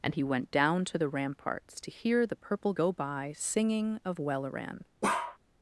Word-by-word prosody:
And 145 +1 0
he 145 - +1
went 135 -2 0
down 155 +6 +5
to 175 - -2
the 155 -3 +1
ramparts 140 0 -4
to - - -10
hear 235 0 +3
the - - -5
purple 205 0 -2
go 175 +2 +3
by 140 -3 -4
singing 220 +2 +1
of 180 -1 -3
Welleran. 135 -2 -4
155 Hz, 170 wpm, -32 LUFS, 140-205 Hz, -, down